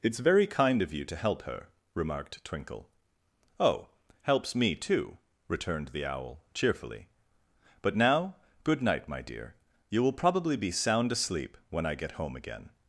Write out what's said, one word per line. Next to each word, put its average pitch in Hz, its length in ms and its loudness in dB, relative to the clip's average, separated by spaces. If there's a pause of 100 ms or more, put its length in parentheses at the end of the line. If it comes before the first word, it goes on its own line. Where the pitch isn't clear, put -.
"It's 113 160 0
very 185 280 6
kind 131 340 2
of 80 100 -2
you 71 140 -6
to 82 100 -8
help 101 280 -2
her," 62 240 -10 (260)
remarked 78 500 -4
Twinkle. 67 440 -10 (720)
"Oh, - 300 2 (320)
helps - 340 0
me, 113 200 2
too," - 420 -2 (300)
returned 78 420 -4
the 71 160 -6
owl, 65 340 -8 (140)
cheerfully. 58 540 -2 (760)
"But 98 140 0
now 147 400 4 (280)
good 151 180 2
night, 92 260 0
my 67 140 -6
dear. 58 340 -12 (340)
You 110 120 2
will 131 100 6
probably 170 440 2
be 98 160 -2
sound 117 400 2
asleep 85 460 -2 (120)
when 80 160 -2
I 76 100 -2
get 78 160 -8
home 71 240 -6
again." 57 340 -12 (180)